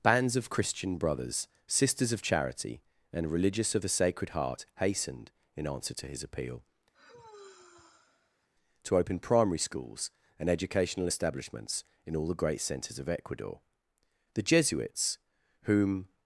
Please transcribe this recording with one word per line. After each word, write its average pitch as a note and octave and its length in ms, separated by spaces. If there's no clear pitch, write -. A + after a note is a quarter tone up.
Bands B2 320
of B2 140
Christian - 480
Brothers, C2+ 500
Sisters C3 440
of A2+ 120
Charity, B1 580
and E2 160
religious F#2+ 460
of G2+ 80
the G2 80
Sacred - 400
Heart C2 360
hastened, C2 560
in D2+ 100
answer C#2 280
to C2+ 120
his C2+ 160
appeal, B1 400
to F#2+ 140
open F2+ 200
primary G#2 400
schools - 540
and E2 100
educational F2+ 600
establishments C2+ 760
in D#2+ 140
all D#2 100
the F2 60
great D#2 260
centres B1+ 380
of C2+ 100
Ecuador. - 540
The A2 80
Jesuits, - 760
whom G2 460